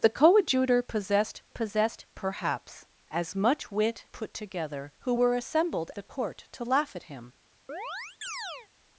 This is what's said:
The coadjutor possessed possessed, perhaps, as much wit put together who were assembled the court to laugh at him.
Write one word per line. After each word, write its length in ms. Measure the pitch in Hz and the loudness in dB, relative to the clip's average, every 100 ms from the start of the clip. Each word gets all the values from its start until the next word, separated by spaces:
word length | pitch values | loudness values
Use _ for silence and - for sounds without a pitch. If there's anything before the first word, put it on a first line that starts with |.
The 80 | 220 | 4
coadjutor 720 | - 311 415 330 262 254 247 | 6 8 8 4 2 4 2
possessed 600 | - 214 196 202 214 - _ | 2 -4 2 2 2 -8 _
possessed, 580 | - 220 214 220 - - - | -6 -2 2 0 -2 -18 -6
perhaps, 720 | 190 190 175 127 - - - _ _ | -6 -2 -2 -2 -6 -20 -20 _ _
as 240 | 160 170 190 | -4 -2 2
much 340 | 214 294 - | 2 2 -2
wit 360 | 208 214 226 - | 0 0 -2 -16
put 240 | - 214 | -10 -10
together 640 | - 208 180 156 143 143 _ | -10 -8 -6 -4 -6 -8 _
who 140 | - | -2
were 220 | 240 247 | 2 2
assembled 560 | 247 - 311 339 202 165 | 2 0 0 0 -2 -4
the 80 | - | -8
court 440 | - - 208 - - | -10 -6 -6 -6 -18
to 100 | - | -10
laugh 320 | 240 262 302 | 0 0 0
at 100 | 180 | -10
him. 280 | - 135 120 _ _ _ - 330 494 762 1077 - 1077 1077 807 571 427 _ _ | -12 -14 -14 _ _ _ -12 -10 -8 -8 -10 -12 -10 -10 -10 -12 -16 _ _